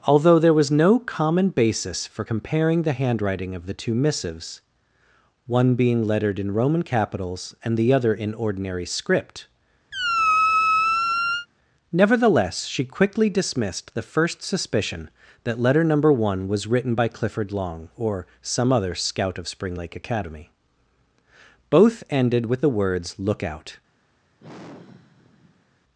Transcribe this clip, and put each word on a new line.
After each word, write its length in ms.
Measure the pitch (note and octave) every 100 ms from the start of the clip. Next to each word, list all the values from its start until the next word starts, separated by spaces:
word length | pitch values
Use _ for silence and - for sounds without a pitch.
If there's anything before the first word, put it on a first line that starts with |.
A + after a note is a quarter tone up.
Although 340 | - D3 E3 E3+
there 140 | E3
was 180 | D#3 C#3
no 260 | D3 E3+ A#3+
common 520 | - - D#3 F3 F#3+
basis 580 | C#3 A2+ G#2 F#2+ E2+ -
for 160 | -
comparing 640 | G#2+ A2 - D#3 D#3+ E3
the 100 | D#3
handwriting 640 | B2+ C3 A2+ G2+ F#2+ F#2
of 120 | F#2 F2
the 80 |
two 200 | F#2+ -
missives, 640 | A2+ D3+ D3 F2 E2 - - _ _ _ _ _ _ _ _ -
one 280 | A#2+ B2+
being 320 | B2 B2 A#2+ G#2+
lettered 320 | G#2+ G#2 G2
in 160 | G2
Roman 280 | G2+ C3 E3
capitals 720 | E3 A#2+ G#2 F#2+ F#2 F#2 - -
and 120 | A#2 A2+
the 160 | A#2
other 220 | C3+ A#2+
in 180 | G#2 G#2
ordinary 500 | A2 A2 F#2+ F#2+ F2+
script, 640 | F2+ - - F#3 - - - _ _ _ _ C6+ C6+ C6+ C6+ C6+ C6+ C6+ C6+ C6+ C6+ C6+ C6+ C6+ C6+ C6+ C6+ _ _ _ _
nevertheless 760 | E3+ G3+ A#3+ A#3 C#3+ F#2 - -
she 200 | - B2+
quickly 420 | - G3+ A3+ A3
dismissed 680 | F#3 - C3 G2+ - -
the 80 | A#2
first 400 | - - E3 -
suspicion 680 | - F#3+ - A2+ - E2+ D#2+ _ - _
that 160 | B2 A2+
letter 240 | A#2+ D3
number 280 | E3 D3+ D3+
one 360 | C3 G#2+ F#2+ F#2+
was 180 | G#2 G#2
written 280 | B2 B2+
by 140 | A2+ A#2
Clifford 440 | - A2 - G2+
Long 380 | G2+ F2+ D#2+ E2 -
or 300 | A2+ F#2+ E2+ _
some 300 | - - B2
other 220 | B2+ F#2
Scout 440 | F2 - - F#2+ F2+
of 80 | E2+
Spring 300 | - F#2+
Lake 220 | F2+ E2+ F2
academy. 560 | - A2+ E2+ D#2 D#2+ _ _ _ _ _ _ _ _ _ - _ _
Both 320 | D3+ A3+ A3+ -
ended 380 | C#3 B2 A#2+ A2+
with 160 | B2+
the 100 | D#3
words 460 | G#2+ F#2+ F2+ F2 -
"Look 280 | G2 G2+
Out." 320 | F#2 D2+ - - _ _ _ _ _ _ - - - - - - _ _ _ _ _ _ _ _ _